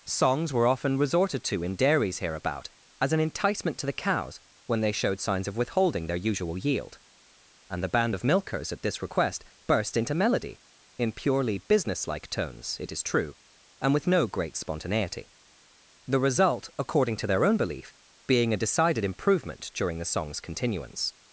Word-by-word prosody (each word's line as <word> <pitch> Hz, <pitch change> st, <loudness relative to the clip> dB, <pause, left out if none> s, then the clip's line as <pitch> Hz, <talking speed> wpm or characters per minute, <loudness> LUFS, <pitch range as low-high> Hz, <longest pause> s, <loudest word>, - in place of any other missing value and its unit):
Songs 145 Hz, +5 st, +2 dB
were 120 Hz, -3 st, +3 dB
often 135 Hz, +2 st, +2 dB
resorted 145 Hz, -, +2 dB
to -, -, -1 dB
in 90 Hz, +2 st, -3 dB
dairies 130 Hz, -6 st, +3 dB
hereabout 80 Hz, -4 st, -4 dB, 0.3 s
as 135 Hz, +3 st, +1 dB
an 160 Hz, -, +4 dB
enticement 170 Hz, +2 st, 0 dB
to -, -, -4 dB
the 140 Hz, -, -1 dB
cows -, -, -2 dB, 0.3 s
when 115 Hz, -2 st, 0 dB
they 110 Hz, -1 st, +2 dB
showed 100 Hz, -2 st, 0 dB
signs 95 Hz, -2 st, -1 dB
of 100 Hz, +2 st, -6 dB
withholding 120 Hz, -, +1 dB
their 85 Hz, +1 st, -1 dB
usual 90 Hz, -3 st, -2 dB
yield; 140 Hz, +8 st, -2 dB, 0.7 s
and 90 Hz, 0 st, -5 dB
the 95 Hz, -, -1 dB
band 115 Hz, -1 st, +2 dB
of -, -, -5 dB
milkers 190 Hz, +10 st, +1 dB
at -, -, -8 dB
this -, -, -3 dB
request -, -, 0 dB, 0.2 s
burst 110 Hz, +2 st, +2 dB
into 115 Hz, +6 st, 0 dB
melody, 220 Hz, +8 st, +1 dB, 0.4 s
in 120 Hz, -2 st, 0 dB
purely 130 Hz, -6 st, 0 dB
business 210 Hz, -4 st, +1 dB
like -, -, -6 dB
tones, -, -, -4 dB
it -, -, -7 dB
is -, -, -1 dB
true, -, -, -1 dB, 0.5 s
and 135 Hz, +1 st, +3 dB
with 150 Hz, +3 st, +1 dB
no 180 Hz, -2 st, +5 dB
great -, -, -4 dB
spontaneity; 90 Hz, +5 st, -3 dB, 0.8 s
the 135 Hz, 0 st, +2 dB
result, 135 Hz, +8 st, +3 dB
according 130 Hz, -8 st, +1 dB
to 110 Hz, -, -3 dB
their 95 Hz, -2 st, +3 dB
own 215 Hz, +4 st, +5 dB
belief, 70 Hz, -, -4 dB, 0.3 s
being 120 Hz, -3 st, +4 dB
a -, -, +2 dB
decided 160 Hz, -, +2 dB
improvement 125 Hz, -, 0 dB
during 85 Hz, -1 st, -2 dB
the 85 Hz, -, -5 dB
song's 80 Hz, -6 st, -2 dB
continuance. 90 Hz, -, -3 dB
120 Hz, 175 wpm, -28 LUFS, 95-150 Hz, 0.8 s, no